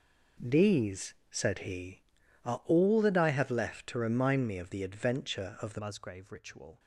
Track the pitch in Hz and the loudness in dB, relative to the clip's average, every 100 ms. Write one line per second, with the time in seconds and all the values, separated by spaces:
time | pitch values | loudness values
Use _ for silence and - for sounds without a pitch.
0 | _ _ _ _ 123 147 208 165 107 95 | _ _ _ _ 2 6 6 6 2 -4
1 | - - _ - 110 95 104 90 90 92 | -12 -14 _ -2 -2 -2 -6 -8 -10 -16
2 | _ _ _ _ 123 120 - 165 196 220 | _ _ _ _ -6 -6 4 4 6 4
3 | 208 180 160 139 127 120 101 - - 120 | 4 4 2 2 0 0 -2 -6 -8 -4
4 | 113 120 131 135 120 92 87 101 92 101 | 0 2 2 2 0 -4 -8 -6 -6 -2
5 | 123 131 - - 92 107 110 104 104 104 | -2 -2 -4 -8 -8 -8 -10 -8 -10 -10
6 | - 92 95 - - - 78 - | -14 -14 -16 -18 -16 -18 -20 -20